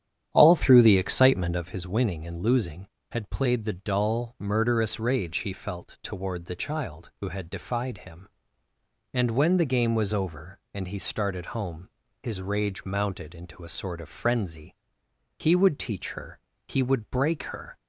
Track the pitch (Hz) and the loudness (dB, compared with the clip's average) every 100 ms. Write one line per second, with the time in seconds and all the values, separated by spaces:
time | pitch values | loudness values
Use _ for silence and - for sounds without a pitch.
0 | _ _ _ 147 151 170 - 123 113 98 | _ _ _ 6 8 8 8 8 10 6
1 | - - 131 92 87 87 85 98 87 104 | 4 6 6 4 0 -2 -4 -8 -4 0
2 | 117 82 85 85 95 127 87 78 95 _ | 0 -2 -8 -2 2 2 0 -6 -14 _
3 | _ 226 208 - 131 123 107 92 - 101 | _ -8 -6 -2 0 0 -2 -4 -2 0
4 | 107 113 117 _ 101 107 113 117 110 - | 2 -2 -4 _ -2 0 2 2 0 -2
5 | 117 131 87 - 98 92 - 90 - - | -2 -2 -2 -6 -6 -6 -8 -8 -12 -14
6 | - 95 95 90 85 90 - 156 110 78 | -8 -6 -4 -6 -6 -8 -6 -4 -6 -10
7 | - _ 92 92 87 92 - 120 127 113 | -16 _ -8 -6 -8 -10 -4 -4 -4 -8
8 | - 85 92 _ _ _ _ _ _ _ | -14 -18 -20 _ _ _ _ _ _ _
9 | _ 127 120 117 156 185 147 127 117 113 | _ -2 0 2 2 2 2 2 2 2
10 | 101 104 95 78 82 - _ 101 90 98 | 2 2 0 -4 -14 -18 _ -8 -4 -4
11 | - - 101 90 87 117 95 82 90 _ | -4 -2 -2 -4 -6 -6 -6 -8 -14 _
12 | _ _ 123 98 95 104 104 101 95 101 | _ _ -8 -6 -2 0 -2 -4 -4 -2
13 | 104 92 78 85 87 - 82 - 98 85 | -2 -4 -10 -10 -14 -12 -6 -4 -4 -6
14 | 82 - 120 120 92 78 76 _ _ _ | -10 -2 0 0 -2 -8 -16 _ _ _
15 | _ _ _ _ 156 175 190 147 - 104 | _ _ _ _ 2 4 4 2 -4 -4
16 | - - 73 - _ _ _ - 127 131 | -6 -10 -14 -18 _ _ _ -2 0 0
17 | 107 123 147 160 - 71 - - | -2 -2 0 -2 -6 -10 -12 -18